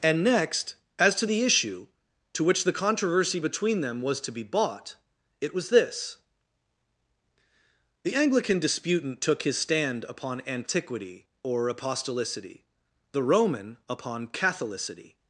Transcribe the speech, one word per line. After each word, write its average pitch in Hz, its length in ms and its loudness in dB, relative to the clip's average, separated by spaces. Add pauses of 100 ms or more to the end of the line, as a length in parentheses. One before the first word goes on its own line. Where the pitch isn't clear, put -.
And 160 200 4
next, 214 520 0 (240)
as 196 160 6
to 226 100 -2
the 220 200 2
issue, 101 440 0 (460)
to 156 100 0
which 180 200 4
the 180 80 2
controversy 185 680 0
between 196 420 0
them 123 200 -2
was 131 220 -2
to 131 100 -8
be 117 100 -8
bought, 127 540 -2 (440)
it 147 140 -4
was 185 160 -4
this: - 480 4 (1900)
the 208 120 -2
Anglican 254 460 4
disputant 147 600 0
took 151 220 2
his 135 160 0
stand 139 500 0
upon 127 380 -8
Antiquity 117 800 -6 (160)
or 120 260 0
Apostolicity, 120 920 -6 (500)
the 139 100 0
Roman 127 560 2 (100)
upon 120 400 -6
Catholicity. 101 880 -4 (140)